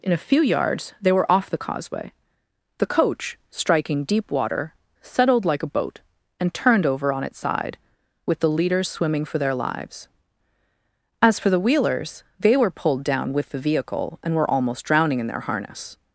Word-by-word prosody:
In 190 - -1
a 170 - -1
few 280 +3 +6
yards 310 - 0
they 190 -2 +3
were 185 -1 +3
off 190 +1 +3
the - - -3
causeway; - - -7 0.7
the - - +1
coach, - - 0
striking 155 -4 +1
deep 210 +8 -1
water, - - -2 0.3
settled 250 -4 +2
like 150 -4 +1
a 155 -3 -6
boat, - - -3 0.4
and 180 -1 0
turned 225 - +4
over 140 +1 0
on 135 0 -4
its - - -8
side, - - -3 0.5
with 165 - 0
the 160 - +3
leaders 180 +4 +1
swimming 155 -3 -1
for 155 - -3
their 135 -2 0
lives. 125 -2 -6 1.1
As 225 -3 +7
for 200 - +1
the 185 - +4
wheelers, 245 +11 0 0.2
they 225 +4 +5
were 240 -8 +3
pulled 140 -6 -1
down 135 -2 -1
with 145 +1 -2
the 135 - -6
vehicle, 155 +3 -2
and 165 -1 -1
were 155 -2 +1
almost 125 -2 -1
drowning 155 -4 +3
in 115 - -4
their - - -5
harness. - - -7
160 Hz, 180 wpm, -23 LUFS, 145-190 Hz, 1.1 s, As